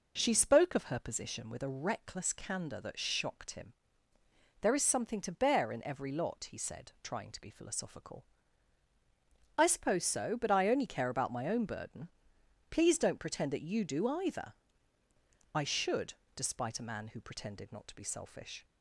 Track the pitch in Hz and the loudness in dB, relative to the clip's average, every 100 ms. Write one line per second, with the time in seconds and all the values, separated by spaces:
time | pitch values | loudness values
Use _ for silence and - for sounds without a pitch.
0 | _ - - 220 - 285 349 - - - | _ -2 2 4 8 8 8 2 -2 -4
1 | - 110 - - 113 120 139 135 170 226 | -4 -6 -6 -8 -8 -6 -6 -2 -2 -2
2 | - 185 - - - 190 160 98 101 - | -6 -4 -4 -4 -6 -4 -4 -6 -8 -4
3 | - - - _ - 87 95 - _ _ | -2 -2 -2 _ -12 -12 -14 -20 _ _
4 | _ _ _ _ _ _ 202 277 - 247 | _ _ _ _ _ _ 2 4 4 2
5 | 226 214 - 175 269 262 113 113 - 139 | 0 -4 -4 2 4 4 2 -4 -6 -6
6 | 139 143 151 - - 104 - - - _ | -4 0 -2 -4 -12 -8 -8 -8 -14 _
7 | - 117 101 - 107 - 120 - - - | -8 -8 -8 -14 -16 -14 -8 -8 -8 -14
8 | - - - _ _ _ _ _ _ _ | -16 -16 -18 _ _ _ _ _ _ _
9 | _ _ _ _ _ - 339 - 285 185 | _ _ _ _ _ 4 4 6 2 2
10 | - - 107 240 214 196 190 269 254 - | 0 -2 -2 -2 4 4 6 4 2 0
11 | 127 127 123 123 139 233 202 92 - - | 0 2 0 0 0 0 -2 -4 -8 -10
12 | 170 _ _ _ _ _ _ - 339 320 | -14 _ _ _ _ _ _ 4 6 6
13 | 202 127 165 - 147 - 156 220 185 139 | 2 2 -6 -2 -2 -2 -2 -2 0 0
14 | 226 311 370 - - - _ _ _ _ | 0 0 -2 -4 -10 -16 _ _ _ _
15 | _ _ _ _ _ 156 143 - - 339 | _ _ _ _ _ -4 0 0 0 0
16 | 92 - _ - - - 117 - 113 107 | -2 -12 _ -6 -6 -2 -4 -4 -6 -6
17 | 110 120 - - 107 101 101 104 - - | -8 -12 -12 -10 -10 -10 -12 -12 -14 -12
18 | 104 - 92 - - - _ _ | -8 -8 -10 -12 -12 -14 _ _